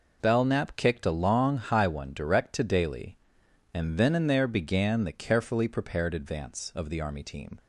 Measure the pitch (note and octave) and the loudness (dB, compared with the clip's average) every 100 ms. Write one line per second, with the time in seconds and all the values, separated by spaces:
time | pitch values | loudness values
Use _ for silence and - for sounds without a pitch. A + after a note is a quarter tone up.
0 | _ _ A2 A#2+ C3 C3+ D#3 - A#2+ A#2+ | _ _ 2 4 4 0 -2 2 2 2
1 | F#2+ E2 F#2 A#2 C3 C#3 - A2+ G2 D2 | -2 2 4 4 2 -2 0 2 2 0
2 | C2+ C#2 D2+ G2+ - - A2+ F#2 E2 B1 | -8 -6 2 2 2 -4 2 2 2 -2
3 | - - _ _ _ _ _ F2 E2 E2 | -12 -18 _ _ _ _ _ -4 -2 2
4 | B2+ E3+ D#3 C3+ C3 A2 D#2 F#2+ G#2 A2+ | 2 2 2 2 2 -2 0 0 2 0
5 | F2+ - - A2+ - A#2 A#2 A#2 - F2 | -2 -6 0 0 2 -2 0 -2 -4 -2
6 | E2+ E2 C#2+ D#2+ C2 - - - D2+ D#2+ | -2 -4 -6 -8 -8 -12 -10 -8 -6 -4
7 | D2+ D2 - D2 - - | -6 -8 -10 -12 -12 -16